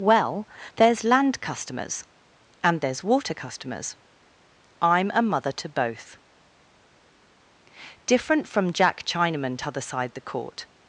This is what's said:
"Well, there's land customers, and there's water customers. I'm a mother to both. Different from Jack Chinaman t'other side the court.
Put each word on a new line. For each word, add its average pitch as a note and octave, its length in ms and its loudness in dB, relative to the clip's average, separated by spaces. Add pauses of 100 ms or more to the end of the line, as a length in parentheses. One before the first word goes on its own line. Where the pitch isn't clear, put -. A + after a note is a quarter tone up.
"Well, G3 460 2 (300)
there's A3+ 260 6
land B3+ 380 2
customers, - 640 -8 (580)
and E3 180 4
there's C3 220 -4
water B3 320 0
customers. - 640 -10 (840)
I'm F3+ 320 4
a A3+ 80 4
mother F3 300 0
to - 180 -10
both. A#2 480 -4 (1900)
Different B3+ 400 2
from F#3 260 0
Jack - 320 2
Chinaman D3 540 -2
t'other C#3 240 -6
side B2+ 320 -6
the C3 80 -10
court. - 460 -10 (200)